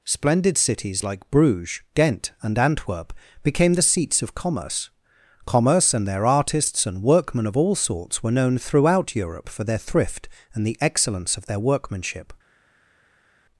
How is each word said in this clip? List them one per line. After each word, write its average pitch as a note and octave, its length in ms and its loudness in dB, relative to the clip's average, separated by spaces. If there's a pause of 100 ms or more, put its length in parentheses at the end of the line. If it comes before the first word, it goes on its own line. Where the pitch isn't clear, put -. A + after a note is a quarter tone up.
Splendid F3 540 2
cities G2+ 480 -2
like G2 260 -6
Bruges, B2 520 2 (120)
Ghent D3+ 380 0 (100)
and A2 160 -2
Antwerp A#2+ 560 -2 (300)
became F3 300 4
the F3 100 2
seats - 400 0
of - 120 -10
commerce - 560 -6 (540)
commerce C3+ 500 4
and G#2 120 -2
their G2 200 0
artists C#3+ 580 0
and F#2+ 160 -6
workmen B2+ 460 2
of G#2 100 -2
all F3+ 180 2
sorts - 480 -6
were A2+ 80 0
known B2+ 280 2
throughout D#3+ 560 2
Europe E2+ 340 -6
for - 140 -8
their G#2+ 160 -2
thrift - 500 -2 (240)
and A2 120 -2
the A2+ 140 -4
excellence G#2 600 -2
of - 80 -16
their G#2 120 -4
workmanship. G#2 760 -4 (1300)